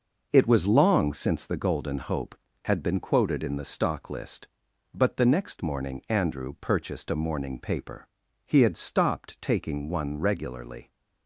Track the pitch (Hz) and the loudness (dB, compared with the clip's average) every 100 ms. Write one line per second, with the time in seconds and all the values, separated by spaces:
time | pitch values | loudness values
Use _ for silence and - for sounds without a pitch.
0 | _ _ _ 139 117 113 87 120 185 165 | _ _ _ 4 6 4 6 6 6 4
1 | 76 71 107 80 - 82 95 78 71 69 | 2 0 0 -2 -2 -2 0 0 -2 -6
2 | 65 82 60 - _ _ - 98 76 90 | -4 -4 -4 -12 _ _ -4 -2 0 -2
3 | - 135 104 73 69 71 71 - 98 76 | 0 0 2 -2 -2 -4 -6 -2 -2 -2
4 | - 65 53 - - _ _ _ _ 95 | -6 -8 -8 -14 -16 _ _ _ _ -2
5 | 127 - 123 165 - - 78 69 67 65 | -2 4 4 4 -2 -6 -4 -2 -4 -8
6 | _ 107 87 67 65 71 - 95 - 73 | _ 0 0 -2 -8 -8 -2 -2 -2 -10
7 | - 78 80 76 67 64 - 80 - 55 | -4 -2 -2 -2 -4 -8 -4 -6 -6 -16
8 | - _ _ _ _ 147 113 82 - - | -16 _ _ _ _ 4 4 2 -4 0
9 | 165 82 - - - 107 80 73 73 82 | 0 -2 -10 -10 -2 -2 -2 -4 -2 -2
10 | 73 73 95 92 71 62 60 60 - _ | -2 -2 -2 -2 -6 -8 -12 -14 -16 _
11 | _ _ | _ _